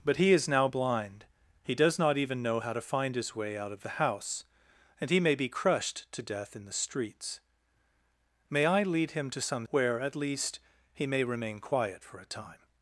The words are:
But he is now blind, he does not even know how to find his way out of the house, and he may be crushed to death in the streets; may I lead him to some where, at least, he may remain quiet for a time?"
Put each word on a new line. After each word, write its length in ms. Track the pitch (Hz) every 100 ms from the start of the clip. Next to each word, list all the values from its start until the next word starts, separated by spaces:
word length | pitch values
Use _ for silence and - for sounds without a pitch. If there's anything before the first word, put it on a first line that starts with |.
But 140 | - 143
he 140 | 190
is 140 | 175 156
now 200 | 135 135
blind, 600 | 131 127 117 101 101 - _ _ _
he 140 | - 123
does 240 | 156 160
not 180 | 156 143
even 240 | 135 127
know 180 | 120 113
how 140 | 113
to 80 | 117
find 340 | - 135 135 123
his 200 | 110 113
way 220 | 107 104
out 140 | 101
of 100 | 101
the 80 | -
house, 560 | - 147 101 - - - _ _ _ _ _
and 80 | 139
he 100 | 180
may 160 | 170 139
be 140 | 127
crushed 600 | - 190 139 - - -
to 80 | -
death 340 | 117 101 101 113
in 100 | 101
the 60 |
streets; 680 | - - 143 107 - - - _ _ _ _ _ _ _ _ _ _ _
may 160 | 143 151
I 180 | 196
lead 280 | 196 165 156
him 180 | 156 135
to 100 | 131
some 260 | - 127 113
where, 300 | 143 123 117
at 160 | 139 147
least, 440 | 143 139 - - _ _ _
he 120 | - 139
may 180 | 135
remain 360 | 123 120 113 104
quiet 440 | - 135 107 90
for 160 | - 92
a 60 | 92
time?" 340 | 107 104 - _ _